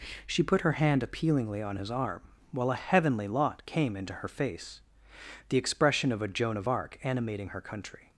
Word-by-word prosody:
She - - +2
put 190 0 +3
her 165 - +3
hand 145 -3 +3
appealingly 120 -5 0
on 100 -2 -5
his 100 +3 -7
arm, 125 -3 -3 0.3
while 125 0 0
a - - 0
heavenly 135 - +3
lot 140 +7 0
came 145 -10 0
into 95 0 -8
her - - -7
face - - -6 0.7
the 130 - +3
expression 145 0 +4
of 110 -2 -3
a 105 - -1
Joan 110 +3 -1
of 100 +4 -3
Arc 125 -1 -2
animating 115 -7 -3
her - - -9
country. - - -12
125 Hz, 190 wpm, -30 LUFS, 105-145 Hz, 0.7 s, expression